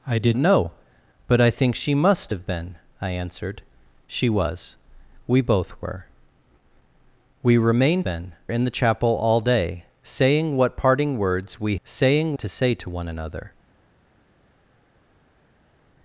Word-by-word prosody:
"I 120 -5 -1
did 115 0 +2
know; 140 - +4 0.6
but 120 0 +4
I 120 -1 +6
think 125 -1 0
she 145 - 0
must 175 - +2
have 95 -4 -6
been," 85 -1 -7 0.2
I 95 - -4
answered. 90 +2 -7 0.5
"She 125 - -1
was. 90 -5 -2 0.5
We 125 +2 +4
both 105 -8 -1
were. - - -9 1.4
We 120 -1 +6
remained 130 +10 +3
been 85 - -7
in 120 +2 0
the 125 - -1
chapel 115 -1 +1
all 115 +1 +2
day, 95 -8 0 0.2
saying 145 +4 +2
what 125 -1 +2
parting 135 +1 +2
words 95 +2 -3
we 105 -2 -1
saying 145 +2 +2
to 105 - -6
say 125 +4 +1
to 90 - -10
one 85 -1 -7
another. 80 -1 -10
115 Hz, 135 wpm, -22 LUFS, 90-130 Hz, 1.4 s, I